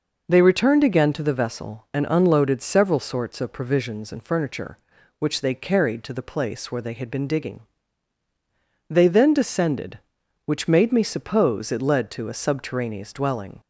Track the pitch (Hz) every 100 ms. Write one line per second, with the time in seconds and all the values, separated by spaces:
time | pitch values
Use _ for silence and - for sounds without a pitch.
0 | _ _ - 180 180 185 254 294 277 170
1 | 151 147 147 131 117 - 107 110 _ 143
2 | - 170 180 151 135 131 - 190 196 147
3 | - 127 117 - 123 - 123 139 120 107
4 | 107 120 - 165 139 - - - _ _
5 | _ _ 151 - 135 127 - 196 139 120
6 | - 127 - 156 120 110 - 123 117 113
7 | 123 135 139 156 127 - _ _ _ _
8 | _ _ _ _ _ _ _ _ _ 160
9 | 175 190 294 294 - - 170 131 92 -
10 | _ _ _ _ - 147 - 165 226 240
11 | 202 165 - 220 160 104 110 117 135 143
12 | 110 - 110 113 - 139 - 127 120 107
13 | 98 - 139 123 95 -